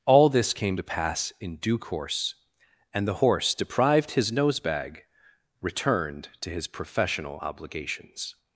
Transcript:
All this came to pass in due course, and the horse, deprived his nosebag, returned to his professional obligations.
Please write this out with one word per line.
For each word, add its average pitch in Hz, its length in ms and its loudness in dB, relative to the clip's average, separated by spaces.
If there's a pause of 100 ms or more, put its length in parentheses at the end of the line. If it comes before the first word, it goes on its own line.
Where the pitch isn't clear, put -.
All 139 220 10
this 131 260 2
came 98 240 0
to 87 80 -4
pass - 560 -4
in 82 180 -8
due 113 200 0
course, - 560 -6 (580)
and 101 160 0
the 95 80 -2
horse, 110 380 2
deprived 147 580 2
his 110 200 0
nosebag, 82 680 -2 (600)
returned 85 680 -2 (100)
to - 100 -8
his 82 160 -6
professional 80 760 -4
obligations. - 960 -10 (180)